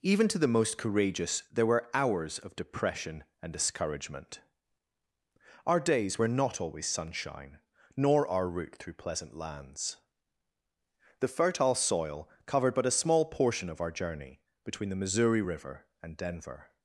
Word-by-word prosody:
Even 200 +4 +5
to 210 -1 0
the 150 - +5
most 115 -2 +3
courageous 100 -5 0
there 115 -1 +3
were 120 +1 +2
hours 125 - +1
of - - -16
depression 80 -2 -5 0.2
and - - -9
discouragement. 75 -2 -3 1.3
Our 170 +1 +4
days 115 - +1
were 115 - +4
not 125 0 0
always 75 -2 -6
sunshine, 75 -3 -5 0.4
nor 145 +2 +4
our 95 -1 0
route 85 -3 -7
through - - -13
pleasant - - -7
lands. 75 -4 -7 1.2
The 130 - +1
fertile 145 -2 +3
soil 80 - 0 0.2
covered 130 -2 +2
but 130 0 +2
a 125 - +3
small 160 +5 +5
portion 120 - 0
of 80 +1 -10
our 85 - -2
journey 80 -6 -8 0.2
between 105 -2 -6
the 95 0 -5
Missouri 110 +3 +3
river 80 -8 -7 0.2
and 80 -1 -14
Denver. 90 -2 -9
105 Hz, 145 wpm, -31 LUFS, 80-130 Hz, 1.3 s, Even